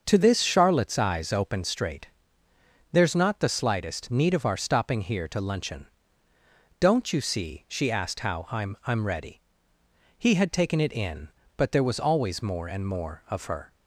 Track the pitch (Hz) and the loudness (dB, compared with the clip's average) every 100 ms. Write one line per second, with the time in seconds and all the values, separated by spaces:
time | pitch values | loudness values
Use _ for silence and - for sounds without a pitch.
0 | - 202 214 247 - 196 180 160 104 - | 4 6 6 4 2 4 6 4 0 0
1 | 104 85 80 101 98 98 85 - 98 76 | 0 0 -2 -2 -2 -4 -4 -4 -6 -6
2 | - _ _ _ _ _ _ _ _ 165 | -16 _ _ _ _ _ _ _ _ 4
3 | 170 175 190 208 139 - 120 98 82 - | 4 4 0 0 -2 0 0 0 -4 -10
4 | - 120 165 180 117 95 - 127 - 117 | -4 0 2 2 0 -2 0 0 0 -4
5 | 101 104 82 107 98 98 - 71 69 _ | -2 -4 -4 -4 -4 -4 -6 -12 -16 _
6 | _ _ _ _ _ _ _ _ 180 240 | _ _ _ _ _ _ _ _ 4 4
7 | - 156 - 113 82 73 _ - 135 110 | 0 -4 -2 -4 -6 -10 _ -4 -2 0
8 | 90 - 107 85 82 113 101 104 - 117 | -4 -4 -4 -4 -6 -6 -6 -6 -4 -2
9 | 104 82 - - _ _ _ _ _ _ | -2 -4 -8 -18 _ _ _ _ _ _
10 | _ _ 240 180 190 - 175 160 151 117 | _ _ 2 4 2 2 0 2 0 -2
11 | 95 73 73 _ _ - 143 147 127 120 | -6 -6 -14 _ _ -2 0 2 2 0
12 | 151 160 107 85 104 87 85 98 98 92 | 0 0 0 -4 -4 -4 -6 -6 -4 -4
13 | 80 80 - 98 - 78 - _ | -6 -10 -8 -8 -6 -8 -8 _